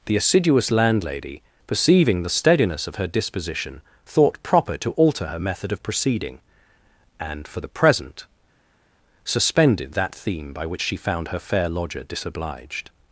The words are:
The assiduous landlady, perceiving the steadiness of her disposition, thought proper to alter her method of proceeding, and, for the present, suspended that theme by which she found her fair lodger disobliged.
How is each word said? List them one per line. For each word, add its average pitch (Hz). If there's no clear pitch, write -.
The 104
assiduous 160
landlady, 87
perceiving 117
the 87
steadiness 123
of -
her 95
disposition, 82
thought -
proper 147
to -
alter 151
her 85
method 92
of 95
proceeding, 104
and, 76
for -
the -
present, -
suspended 113
that 95
theme 78
by 78
which 87
she -
found 85
her 87
fair 92
lodger 85
disobliged. 78